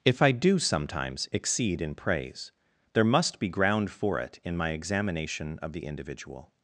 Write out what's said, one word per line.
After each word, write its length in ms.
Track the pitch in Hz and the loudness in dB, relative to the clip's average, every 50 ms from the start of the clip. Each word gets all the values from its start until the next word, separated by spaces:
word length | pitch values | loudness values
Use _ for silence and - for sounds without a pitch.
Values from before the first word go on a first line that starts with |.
| _ | _
If 160 | 131 123 - | 4 4 6
I 120 | - 139 | 4 4
do 260 | 127 120 123 185 196 | 4 4 4 4 4
sometimes 720 | 170 - - - 78 73 71 - 73 65 65 65 - - - | 4 2 0 0 0 -2 -2 -4 -4 -4 -4 -6 -8 -8 -6
exceed 480 | - 104 - - - - 127 101 87 80 | -6 -4 -2 -2 -2 0 0 0 0 -2
in 140 | 85 76 73 | -2 -6 -6
praise, 580 | - - 107 90 73 65 65 - - - - _ _ _ _ _ _ _ _ _ | -6 -2 -2 -2 -2 -2 -8 -12 -14 -16 -16 _ _ _ _ _ _ _ _ _
there 100 | 113 110 | 4 4
must 340 | 110 123 160 175 - - | 6 4 4 2 0 -2
be 100 | _ 113 | _ -4
ground 440 | 92 82 98 95 98 107 107 104 92 | -4 2 2 4 4 4 2 0 -2
for 280 | - - - 104 87 60 | -2 -2 -2 0 0 -2
it 200 | 62 - - - _ | -4 -6 -10 -10 _
in 140 | 90 87 | -4 -2
my 140 | 85 82 80 | -2 -2 -2
examination 880 | 80 80 85 87 101 98 104 101 82 80 78 78 - - 82 76 80 - | -2 -4 -4 -2 -2 0 0 0 -2 -2 -4 -6 -6 -6 -6 -6 -6 -6
of 140 | - 80 76 | -8 -8 -8
the 100 | 85 - | -8 -8
individual. 680 | 73 76 71 71 71 67 - - 73 65 65 - _ _ _ | -8 -8 -8 -8 -10 -12 -12 -12 -14 -14 -16 -16 _ _ _